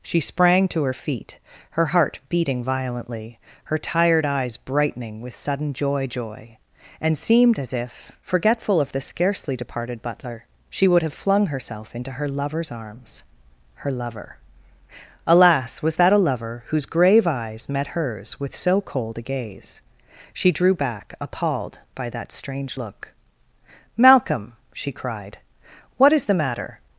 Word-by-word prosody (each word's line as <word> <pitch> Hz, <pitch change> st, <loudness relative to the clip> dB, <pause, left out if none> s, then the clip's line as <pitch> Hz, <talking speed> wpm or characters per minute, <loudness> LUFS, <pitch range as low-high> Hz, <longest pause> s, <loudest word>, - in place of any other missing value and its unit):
She 170 Hz, -, -1 dB
sprang 180 Hz, +4 st, +4 dB
to 160 Hz, -3 st, -1 dB
her 130 Hz, -2 st, -1 dB
feet, 130 Hz, -3 st, -7 dB, 0.3 s
her 165 Hz, 0 st, +1 dB
heart 175 Hz, -2 st, +1 dB
beating 140 Hz, -8 st, -1 dB
violently, 120 Hz, -3 st, -5 dB, 0.3 s
her 155 Hz, -, -1 dB
tired 165 Hz, -1 st, +2 dB
eyes 130 Hz, -5 st, -1 dB
brightening 125 Hz, -6 st, -3 dB
with 125 Hz, 0 st, -10 dB
sudden 145 Hz, 0 st, -2 dB
joy 140 Hz, 0 st, -2 dB
joy, 115 Hz, -2 st, -9 dB, 0.4 s
and 160 Hz, -1 st, 0 dB
seemed 235 Hz, +2 st, +5 dB
as 130 Hz, -2 st, -1 dB
if, 120 Hz, 0 st, -7 dB
forgetful 200 Hz, -1 st, +1 dB
of 140 Hz, -, -4 dB
the 135 Hz, -, -3 dB
scarcely 175 Hz, -2 st, +4 dB
departed 120 Hz, -1 st, -7 dB
butler, 120 Hz, -1 st, -9 dB, 0.2 s
she 190 Hz, -, +2 dB
would 175 Hz, -2 st, +4 dB
have 160 Hz, -2 st, -4 dB
flung 200 Hz, +1 st, +1 dB
herself 120 Hz, -6 st, -4 dB
into 125 Hz, +3 st, -7 dB
her 145 Hz, +3 st, -5 dB
lover's 145 Hz, +4 st, -3 dB
arms. 115 Hz, 0 st, -7 dB, 0.5 s
Her 140 Hz, -, -5 dB
lover! 120 Hz, -4 st, -8 dB, 0.9 s
Alas, 165 Hz, -9 st, +5 dB
was 160 Hz, +1 st, +2 dB
that 180 Hz, +2 st, +5 dB
a -, -, +6 dB
lover 120 Hz, -, -1 dB
whose 155 Hz, -3 st, 0 dB
grave 180 Hz, +5 st, +5 dB
eyes 115 Hz, -7 st, -1 dB
met 140 Hz, 0 st, -2 dB
hers 115 Hz, -, -2 dB
with 140 Hz, -1 st, -5 dB
so 185 Hz, +2 st, +5 dB
cold 115 Hz, -, -6 dB
a -, -, -7 dB
gaze? 120 Hz, -5 st, -7 dB, 0.5 s
She 185 Hz, -, +3 dB
drew 180 Hz, +3 st, +3 dB
back, 130 Hz, -, -5 dB
appalled -, -, -4 dB
by -, -, -6 dB
that -, -, -9 dB
strange 135 Hz, -1 st, -3 dB
look." 115 Hz, -6 st, -10 dB, 0.9 s
Malcolm!" 235 Hz, -, +5 dB, 0.2 s
she 140 Hz, -, -5 dB
cried," 105 Hz, -6 st, -8 dB, 0.6 s
what 280 Hz, +3 st, +7 dB
is 300 Hz, -5 st, +6 dB
the 205 Hz, -, +2 dB
matter 140 Hz, -9 st, -3 dB
140 Hz, 150 wpm, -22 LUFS, 120-170 Hz, 0.9 s, what